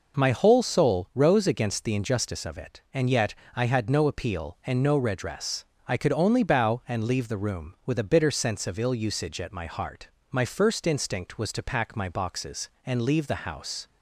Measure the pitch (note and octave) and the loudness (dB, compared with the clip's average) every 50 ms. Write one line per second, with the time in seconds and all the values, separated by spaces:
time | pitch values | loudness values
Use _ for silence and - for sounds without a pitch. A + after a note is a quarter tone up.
0 | _ _ _ C#3+ C3+ C3+ A#2 - - G3+ A#3+ B3+ A3+ - - F#3+ D#3+ B2 F#2+ F2+ | _ _ _ 2 2 2 2 4 6 6 8 6 4 2 2 4 4 4 4 2
1 | F2+ _ _ B2 C#3 D#3+ F#3+ A3 F#3+ F#3+ B2+ - A2+ G2+ - - _ B2+ G#2+ G2+ | -2 _ _ 4 4 6 6 4 4 0 0 0 -2 -2 -2 -4 _ -2 -2 -2
2 | G2 - C3 A#2 - - - - - E2 D2 - D#2 - - - _ _ - C3+ | 0 0 0 -2 -2 -4 -6 -8 -8 -8 -10 -10 -14 -14 -18 -20 _ _ -4 -2
3 | B2+ B2 C3 A#2+ G#2 G#2 - - - - - A#2+ B2 A#2 C3+ C3 G#2 G#2 C3+ D3 | 0 2 2 2 2 0 -2 -12 -20 -12 -4 -2 0 2 2 0 2 2 2 2
4 | D#3 C#3+ - - - A#2+ F#2+ E2 D#2 D2+ - _ _ - B2+ B2+ C3 C#3+ D3 C#3+ | 2 2 0 -2 -4 -2 -2 -2 -6 -8 -12 _ _ -2 0 2 2 4 2 2
5 | B2 A2 G2 - - E2+ C#2+ - - - - - - _ _ _ _ - B2+ A#2+ | 2 0 -2 -4 -6 -10 -8 -8 -8 -8 -8 -8 -10 _ _ _ _ -4 -4 0
6 | - D3 - C#3+ E3+ G#3 A#3 B3+ A3+ E3 D#3 C3 A#2 G#2+ A#2 B2 _ - A#2+ A2+ | 2 0 2 4 4 4 4 2 4 4 4 4 4 2 2 0 _ -6 -4 -2
7 | G#2+ A#2 B2+ C3 B2 A2 A#2 F#2+ G2+ G#2 G2 E2+ D2+ D#2+ - _ _ - B2 A2+ | 0 0 0 0 0 -2 -4 -4 -2 -4 -4 -4 -8 -12 -16 _ _ -4 -2 -2
8 | G#2+ F#2 D#3+ E3 D#3 D3 - - - B2 G#2 - - - F2 G2+ A#2 B2+ C3 A#2 | 2 4 4 4 4 4 0 0 -2 -2 -2 -2 -6 -6 -4 -2 -2 -2 -2 -2
9 | A2 G#2+ - - - E2+ - - F2+ E2 - F2+ E2+ E2 - - F2+ D2 - - | -2 -4 -2 -4 -6 -8 -8 -8 -10 -8 -8 -10 -10 -8 -6 -6 -6 -6 -8 -14
10 | - - _ _ _ _ - B2+ B2+ - - - G3 A3+ - - - F3 D3+ C3+ | -20 -20 _ _ _ _ -2 -2 -2 -2 0 0 0 2 2 0 -2 -2 -2 0
11 | - - - F#2 F2 - - - A2+ - - - - - - A#2+ A2 - - A2+ | -2 -4 -6 -6 -8 -10 -8 -6 -6 -4 -4 -6 -6 -4 -2 -2 -4 -4 -4 -6
12 | G2 F2+ - G#2 F#2 F2 - - - C#2+ - - - - _ _ _ C3 B2+ B2 | -6 -4 -4 -4 -4 -4 -6 -8 -10 -10 -10 -12 -14 -14 _ _ _ -4 -2 -2
13 | A#2 B2+ D3+ D#3+ D3 - A2+ - - - D#2 C2 - - - - - _ _ _ | 0 2 0 0 0 -2 -6 -6 -6 -10 -10 -10 -10 -10 -10 -10 -12 _ _ _